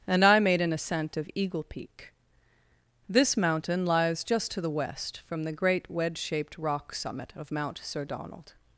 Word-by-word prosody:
and 185 +1 +4
I 205 +2 +11
made 185 -4 +4
an 170 -2 +1
ascent 160 0 -3
of 155 - -4
Eagle 185 -5 -2
Peak. - - -15 1.0
This 255 +6 +5
mountain 175 -2 +1
lies 165 -1 +2
just 230 -3 0
to 195 - -4
the 165 - -2
west 150 -2 -5
from 165 -2 -5
the 160 - -4
great 185 +3 +1
wedge 165 -1 -2
shaped 150 -2 -4
rock 150 -3 -4
summit 130 -1 -7
of 155 -4 -12
Mount 150 -1 -4
Sir 145 -2 -5
Donald. - - -11
165 Hz, 180 wpm, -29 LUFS, 155-185 Hz, 1.0 s, I